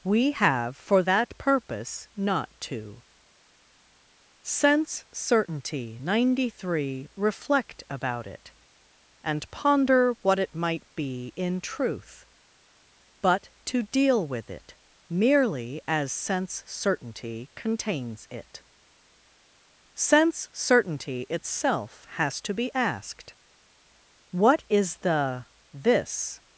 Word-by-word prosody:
We 225 +9 +3
have 130 - +2
for 190 +5 +3
that 195 +6 +2
purpose 275 -3 -1
not 195 -3 -1
to 110 -2 -9 1.4
Sense 295 +2 +2
certainty 145 - -1
ninety 240 - +1
three 145 -6 -3
reflect 215 +7 0
about 125 -3 -4
it - - -15 0.7
and 150 -1 -3
ponder 265 -4 +4
what 195 0 +4
it 190 -3 -2
might 165 -1 -2
be 130 -5 -6
in 185 0 -3
truth, 260 +7 -5 0.9
but - - +2 0.2
to 250 -2 0
deal 260 -2 +3
with 125 -7 -7
it - - -15 0.3
merely 180 - +2
as 150 -4 0
sense 185 -1 -3
certainty 120 - -4
contains 190 - -4
it. - - -13 1.3
Sense 315 +2 +4
certainty 150 - +2
itself 170 +1 -2
has - - -1
to 205 - -3
be 240 +2 -3
asked: 255 -2 -3 1.0
What 225 - +5
is 200 -5 +2
the 135 -8 0 0.3
This 145 - 0
185 Hz, 100 wpm, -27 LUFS, -, 1.4 s, What